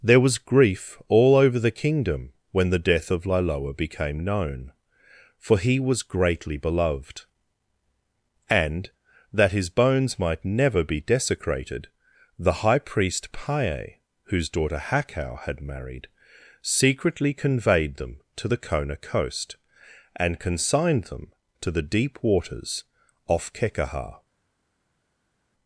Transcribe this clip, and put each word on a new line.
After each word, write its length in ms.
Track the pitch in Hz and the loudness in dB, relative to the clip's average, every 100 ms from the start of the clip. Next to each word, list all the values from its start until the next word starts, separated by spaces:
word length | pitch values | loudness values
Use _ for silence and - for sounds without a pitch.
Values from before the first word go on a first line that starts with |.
There 160 | 101 127 | 8 6
was 200 | 131 120 | 6 0
grief 580 | - 131 120 90 - - - | 2 6 6 4 -10 -20 2
all 260 | 110 131 | 6 8
over 240 | 135 135 120 | 6 6 4
the 180 | 113 - | -2 0
kingdom 540 | 151 156 98 71 64 _ _ | -2 0 0 -4 -6 _ _
when 200 | 95 90 | 0 2
the 80 | 90 | 2
death 320 | 87 82 - | 2 2 2
of 160 | 90 92 | -4 0
Liloa 480 | 92 90 73 69 69 | 0 0 -2 -6 -6
became 460 | 78 - 76 73 | -8 -4 -4 -4
known, 480 | 90 104 80 65 67 _ _ _ _ - _ _ | -4 -2 -4 -6 -14 _ _ _ _ -20 _ _
for 220 | - 104 | 2 2
he 200 | 117 131 | 4 0
was 220 | 131 127 | 0 -2
greatly 560 | - 92 90 85 - 73 | -2 0 2 0 -4 -4
beloved; 680 | 82 85 82 69 65 - - _ _ _ _ _ _ _ _ _ _ _ _ | -2 0 0 -2 -8 -18 -20 _ _ _ _ _ _ _ _ _ _ _ _
and, 400 | 107 78 82 98 _ _ _ _ | 0 2 -4 -8 _ _ _ _
that 200 | 101 101 | 2 2
his 180 | 101 90 | 2 -2
bones 480 | - 127 135 131 - | 2 4 4 0 -2
might 260 | 87 82 | -2 -2
never 400 | 95 110 139 101 | -2 0 2 2
be 180 | 80 76 | 0 -4
desecrated, 840 | - 127 - 95 - 67 65 - - _ _ _ _ - | 0 0 0 -4 -2 -4 -6 -10 -12 _ _ _ _ 0
the 260 | 90 85 | 0 2
high 140 | 107 135 | 2 2
priest 520 | - - 92 - - | 0 -2 0 -2 -10
Pae, 680 | - - 147 110 67 50 - _ _ | -10 -4 -2 -2 -4 -8 -16 _ _
whose 260 | - 92 76 | -4 -2 -2
daughter 300 | 85 78 73 | -2 -2 -4
Hakau 560 | - 139 - - 65 | -2 -2 -2 -8 -8
had 260 | 60 - 71 | -8 -10 -10
married, 460 | 71 67 64 64 - _ _ - - _ | -10 -10 -12 -14 -18 _ _ -20 -20 _
secretly 680 | - - 131 135 175 - 143 | -4 2 2 2 -4 -2 -4
conveyed 680 | 139 143 127 107 90 76 69 | -2 -2 0 2 2 0 -6
them 240 | 64 64 _ - | -12 -12 _ -8
to 100 | 104 | -4
the 120 | 120 | -4
Kona 380 | - 78 71 71 | -2 -4 -4 -8
coast, 640 | - 113 71 - - - _ _ - - _ - | -4 -4 -4 -6 -12 -16 _ _ -20 -20 _ -4
and 240 | 87 85 | -2 -2
consigned 680 | 90 87 - 143 175 139 - | -4 -2 0 0 2 0 -2
them 280 | - - _ _ _ | -14 -14 _ _ _
to 100 | - | -4
the 120 | 82 | -4
deep 420 | 76 104 139 - | -2 -2 -2 -2
waters 600 | 117 95 - 60 - - _ _ _ _ - | 2 2 0 -12 -10 -12 _ _ _ _ -2
off 240 | 85 - | -2 -2
Kekaha. 680 | - 110 - 73 71 53 - _ _ _ _ _ _ _ _ _ _ _ _ _ _ | -4 -4 -2 -4 -6 -10 -16 _ _ _ _ _ _ _ _ _ _ _ _ _ _